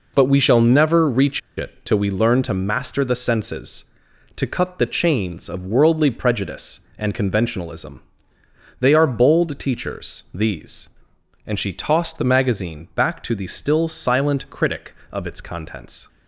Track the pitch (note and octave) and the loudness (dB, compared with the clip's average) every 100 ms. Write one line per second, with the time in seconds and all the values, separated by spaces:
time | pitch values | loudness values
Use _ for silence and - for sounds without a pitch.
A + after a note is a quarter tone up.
0 | _ - C3+ C#3 C3+ A#2+ A#2 C3+ D3+ E3 | _ 2 4 4 6 6 6 6 4 4
1 | D#3 A#2+ C#3 - _ - C#2 - - G#2 | 2 2 2 0 _ -8 -8 -10 0 2
2 | G2+ F#2+ A2 B2+ C3 F#2+ G2 A2+ C3+ - | 2 2 2 2 2 -2 -2 -4 -4 -4
3 | C3 B2 - A2+ G2+ D2 - - - _ | -2 -2 0 -2 -2 -8 -10 -14 -16 _
4 | _ _ _ - C3 - F3+ - - - | _ _ _ -6 -4 -2 -4 0 -2 0
5 | F3 C3+ F#2 E2+ - F2+ F#2 A#2 D#3 D#3+ | 0 0 -2 -6 -8 -8 0 4 4 4
6 | D3 A#2+ B2+ G#2+ F2+ C2+ - - _ - | 0 2 0 0 -4 -6 -10 -12 _ -6
7 | G#2+ G2+ G2+ G#2+ A#2 G2 E2+ D#2+ C#2+ C#2 | -4 -2 0 0 0 -4 -8 -8 -12 -14
8 | _ _ _ _ _ _ - _ B2+ D3+ | _ _ _ _ _ _ -20 _ 4 4
9 | D#3+ A2+ B2+ E3 E3+ D3 - A#2+ - G1+ | 4 4 4 6 2 -2 -4 -4 -6 -10
10 | - - _ F#2 A2 F2 - - - _ | -12 -14 _ -2 -2 -2 -8 -12 -14 _
11 | _ _ _ _ - G#2 G2+ - - D#3+ | _ _ _ _ -6 -4 -4 -6 0 0
12 | E3+ - B2+ B2+ C3 A#2+ F2+ D2+ E2 - | 0 -2 0 2 2 -2 -4 -8 -8 -2
13 | C#3 E3+ - G#2 F#2 - - D#3 E3 - | -2 -4 -6 -4 -4 -4 0 0 0 -2
14 | - B2+ C#3+ C#3+ - - D#3+ - - - | 0 0 0 -2 -4 -4 -2 -2 -12 -20
15 | - G2+ F2 - - F2 D#2 B1+ - - | -10 -8 -6 -10 -10 -10 -10 -14 -10 -12
16 | - _ | -12 _